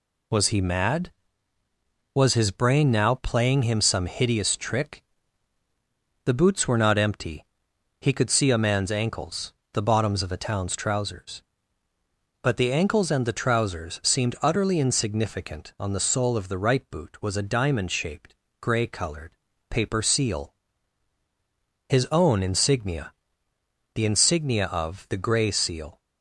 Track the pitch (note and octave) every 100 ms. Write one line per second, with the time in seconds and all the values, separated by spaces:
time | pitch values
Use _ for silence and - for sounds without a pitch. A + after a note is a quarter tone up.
0 | _ _ _ G#2+ - G#2 F#2 F2+ G2 D#3+
1 | F3+ _ _ _ _ _ _ _ _ _
2 | _ C3+ C3 A#2 G#2 - B2 C#3 D3+ A2
3 | G#2+ C3 - A#2+ A#2+ C#3 A#2 A2 - G2
4 | F2+ - A#2 A2+ F#2+ - - - D3+ -
5 | _ _ _ _ _ _ _ _ _ _
6 | _ _ - B2+ F3+ F#3+ - A#2 G#2+ G#2
7 | G#2 G2+ F2 D2+ _ _ _ _ _ _
8 | C#3+ B2+ B2 - C#3 A#2 A2 G2+ F#2+ G#2+
9 | A2+ - E2+ - - _ _ - G#2+ A2
10 | G#2+ G2 F#2+ F2+ - G#2 F2+ - A2 G#2
11 | G2 F2+ - - _ _ _ _ _ _
12 | _ _ _ _ B2+ A#2 B2 C#3 G3 A3
13 | F3+ C#3+ A#2+ - - A#2 G#2+ E2+ E2 -
14 | - - B2 - C#3+ F#3 G3 F3 C3 -
15 | A2 G#2+ A2 - - D#2+ - _ G2+ G2
16 | - C3+ B2 A#2 F#2 F#2 G#2 C#3 _ D2+
17 | D#2 - G#2 G2 G2+ A#2+ C#3 B2+ F2+ -
18 | E2 D2 - _ _ _ - A#2 A#2 -
19 | E2+ D2+ D#2 _ _ _ _ - G#2+ A2+
20 | - - C3 D#2+ C#2+ _ _ _ _ _
21 | _ _ _ _ _ _ _ _ _ C3+
22 | B2+ D#3 F3+ G#2 F#2 F#2 - C3+ F#2+ E2
23 | D2 _ _ _ _ _ _ _ _ -
24 | G#2+ G#2 - E3+ D3 A2 F#2+ E2+ D#2+ F#2+
25 | - G#2 F#2 A2+ G#2+ - - D#2+ D2+ -
26 | _ _